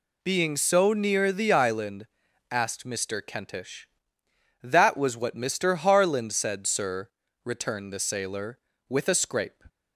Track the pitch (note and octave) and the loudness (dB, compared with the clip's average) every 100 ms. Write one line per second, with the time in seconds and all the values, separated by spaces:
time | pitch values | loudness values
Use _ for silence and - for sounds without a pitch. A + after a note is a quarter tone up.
0 | _ _ F#3 F#3 D#3+ C#3+ - F3 G3+ A3 | _ _ -2 0 0 0 2 4 4 2
1 | G3+ G3 G3 F#3+ A3 D#3+ B2 A2 G#2 G2 | 0 2 2 0 2 4 4 2 -4 -8
2 | G#2+ _ _ _ _ B2 A#2 - B2+ A#2 | -16 _ _ _ _ -2 -2 -6 -8 -8
3 | - G#2+ - A2+ G2 F#2+ F#2 - - _ | -6 -6 -8 -12 -10 -12 -12 -18 -20 _
4 | _ _ _ _ _ _ B2+ D#3+ G#3 - | _ _ _ _ _ _ 2 4 4 4
5 | C#3 A#2 A#2 - C3 - F#3 F3+ F3+ G3 | -2 -2 -6 -4 -6 -2 0 2 4 6
6 | F#3+ C3+ A2+ - A2+ G2+ F#2+ - G2 F#2 | 4 0 -4 -4 -4 -4 -4 -4 -4 -6
7 | G2+ _ _ _ A#2 A#2+ - G#2+ G2 F#2+ | -10 _ _ _ -8 -6 -6 -6 -8 -6
8 | - G#2 F#2+ G2 G#2 C3 _ _ _ C3 | -4 -4 -4 -6 -8 -12 _ _ _ -2
9 | E3+ F3+ - A#2 F#2+ _ - _ _ | 0 0 0 -2 -4 _ -20 _ _